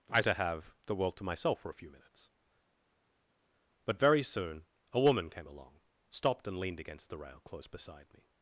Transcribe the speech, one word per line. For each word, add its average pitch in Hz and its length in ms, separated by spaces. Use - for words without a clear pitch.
I 117 160
to 101 100
have 85 400
the 107 80
world 95 220
to - 60
myself 98 380
for 85 80
a 78 100
few 82 100
minutes, - 420
but 107 140
very 147 240
soon 85 420
a 123 80
woman 120 280
came 78 180
along, 71 340
stopped - 380
and 92 120
leaned 92 200
against 78 300
the 85 80
rail 67 240
close - 260
beside - 460
me. 101 140